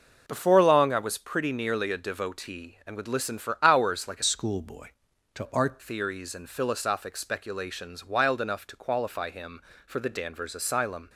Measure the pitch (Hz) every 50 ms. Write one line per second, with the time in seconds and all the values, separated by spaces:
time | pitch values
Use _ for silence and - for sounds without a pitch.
0 | _ _ _ _ _ - - - - 180 185 190 175 165 156 147 143 139 127 113
1 | 107 107 - - _ - - 170 151 147 131 120 117 113 113 110 101 101 95 90
2 | 85 104 92 92 98 92 - - - - 92 87 85 85 - _ _ - 107 107
3 | 101 117 123 131 - - 117 104 - 117 113 - - 165 156 135 117 98 90 -
4 | - - 95 - - - - - - 110 101 92 80 - - - - - _ _
5 | _ _ _ _ _ _ _ - - - - 127 131 139 135 - - - 117 107
6 | 101 98 95 92 90 87 - 90 87 - - - 131 123 113 - - 110 101 -
7 | - 95 - - - - 117 110 - 110 98 95 92 92 - - 90 87 87 87
8 | 90 98 101 117 131 135 131 117 117 107 101 98 - - - _ - - 123 123
9 | 120 107 - 98 87 85 82 92 85 85 85 82 _ - - - _ _ - 131
10 | 117 123 110 - 85 85 82 85 85 80 - 85 - - 123 123 123 107 92 85
11 | 82 - _